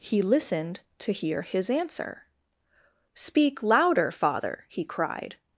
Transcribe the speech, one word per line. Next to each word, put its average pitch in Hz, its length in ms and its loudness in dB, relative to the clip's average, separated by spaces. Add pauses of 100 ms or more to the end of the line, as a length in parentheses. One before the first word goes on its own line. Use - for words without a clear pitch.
He 202 200 2
listened 185 560 0 (180)
to - 140 -6
hear 156 320 -2
his 185 260 -2
answer. - 540 -4 (880)
"Speak - 480 2
louder, 226 500 4
father!" - 580 -2
he - 160 -4
cried. - 500 -6 (240)